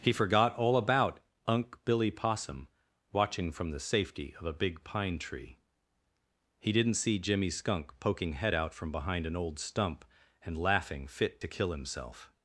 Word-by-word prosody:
He 120 - +6
forgot 110 +1 +5
all 120 +2 +5
about 120 - +4 0.3
Unc' 115 +1 +1
Billy 115 -2 +4
Possum 105 - -3 0.5
watching 100 -4 +1
from 85 +1 -5
the 75 -2 -6
safety 70 +1 -1
of - - -13
a 80 - -2
big 85 0 -2
pine 95 -6 -2
tree. - - -10 1.0
He 105 - +1
didn't 115 0 +4
see 110 -2 +2
Jimmy 100 -1 +1
Skunk 90 -2 -2
poking 85 -4 -1
head 110 +4 +1
out 80 -1 +1
from 80 -1 -7
behind 85 +1 -2
an 80 +1 -4
old 85 -4 -4
stump - - -2 0.4
and 85 - -6
laughing 85 -5 +1
fit 70 - -2
to - - -6
kill - - -2
himself. 65 -5 -8
90 Hz, 170 wpm, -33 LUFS, 80-110 Hz, 1.0 s, He